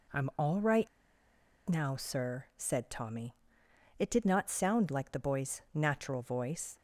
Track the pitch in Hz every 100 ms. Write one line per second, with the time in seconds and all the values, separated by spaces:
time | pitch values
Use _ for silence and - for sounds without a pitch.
0 | _ 143 135 - 147 185 220 226 - _
1 | _ _ _ _ _ _ - 160 143 135
2 | - 135 123 127 - - - 135 123 -
3 | 113 117 117 _ _ _ _ _ - -
4 | 196 240 202 190 - - 190 233 180 139
5 | 131 135 139 135 135 - - 151 151 139
6 | - 127 120 123 123 165 - -